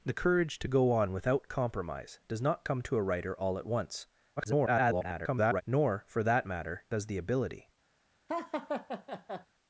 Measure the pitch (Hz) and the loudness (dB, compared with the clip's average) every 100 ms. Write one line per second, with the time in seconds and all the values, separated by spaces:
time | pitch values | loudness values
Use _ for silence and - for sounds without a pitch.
0 | - - 180 180 160 - - 131 127 117 | -4 0 4 4 2 -2 0 4 4 4
1 | 98 95 127 135 - - 120 107 85 71 | 2 0 2 0 0 -2 -2 -2 -6 -8
2 | 58 - - 110 135 170 - 131 - 117 | -10 -18 -6 -2 0 -2 -2 -4 0 0
3 | 95 90 90 - 95 92 107 117 - - | 2 0 -2 -2 -2 -2 -2 -2 -2 -10
4 | - _ _ - 107 143 127 117 107 90 | -14 _ _ -8 0 2 4 4 4 2
5 | 90 85 - 123 107 95 - 139 143 101 | -2 -4 -2 2 2 2 0 2 2 0
6 | - 117 107 120 98 90 80 90 _ 110 | -4 -2 2 2 0 -6 -6 -8 _ -4
7 | 107 95 85 127 110 - - _ _ _ | -2 -6 -2 -2 -2 -6 -16 _ _ _
8 | _ _ _ 339 - 294 - 302 - 220 | _ _ _ -6 -4 -8 -4 -6 -6 -10
9 | - 226 - 185 - _ | -10 -14 -10 -12 -12 _